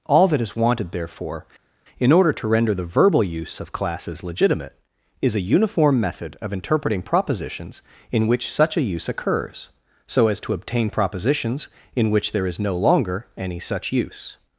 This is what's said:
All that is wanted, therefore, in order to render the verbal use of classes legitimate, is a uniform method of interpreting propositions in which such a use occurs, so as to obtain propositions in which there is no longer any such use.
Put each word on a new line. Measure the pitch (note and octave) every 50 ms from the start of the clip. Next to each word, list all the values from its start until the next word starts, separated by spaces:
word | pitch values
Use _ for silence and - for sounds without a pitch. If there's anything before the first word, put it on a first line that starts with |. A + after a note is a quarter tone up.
| _
All | - D3+ D#3 F#3 F3+
that | D#3+ B2
is | A#2 G#2 -
wanted, | A2+ A#2 A#2 A#2+ - G#2 F2
therefore, | F2+ F2 E2+ D#2+ - - F2+ D#2+ D#2+ D#2+ - _ _ _ _ _ _ _ _ - _ -
in | C3 B2
order | D3+ F3+ F#3 E3
to | - - - A2
render | A2+ A2+ A#2 A2 G2+
the | F2+ F2+
verbal | E2+ E2+ B2+ E3+ G3+ E3+ C3+ G#2
use | F2 E2 D#2+ D#2 - - -
of | E2+ -
classes | - - G2+ F2 E2 - - F2+ D#2+ -
legitimate, | - F2 F2 - F#3 G3 C#3 E2 C#2+ C2+ _ _ _ _ _ _ _ _ _ _
is | - B2 G#2
a | G#2+
uniform | F2+ F#2 B2 F#3 A3 G3+ - E3+ D3+ D3 C#3 B2
method | G#2 F2 - - F2 D#2 - _
of | - G2+
interpreting | G2+ F#2 - - D#3 D#3 - C#3+ G#2+ F#2
propositions | - - - F#3 G3 - A#2+ F#2 E2 - - - F2 F2 - - _ _ - - _ _
in | - A2 A2 G#2+
which | A#2+ B2 - -
such | - - D3+ - -
a | -
use | C3+ G#2 F2 E2 - -
occurs, | A#2+ - - G3 E3+ F#2 B1 - - - - - _ _ _ _ _ _ _
so | - - B2+ A#2 A2
as | G#2 -
to | - -
obtain | G#2 E2+ - - - A#2+ A2+ G#2+
propositions | - - G2+ F#2+ - F#2 F2 B2 D3 - - A2+ B2 C#3+ - - _ - _ _ _
in | B2+ A2 G#2+
which | G#2+ G#2+ - -
there | - G2+ F#2+
is | F#2 E2+ -
no | G#2 G2+ F#2
longer | F2+ F#2+ B2+ F3 E3 A2 F2+ F2+ G#2 - _ _
any | - F#2+ F#2 F2 F2
such | - - A2 F2+ - -
use. | C3 B2+ F2 B1+ - - - - - _ _ _ _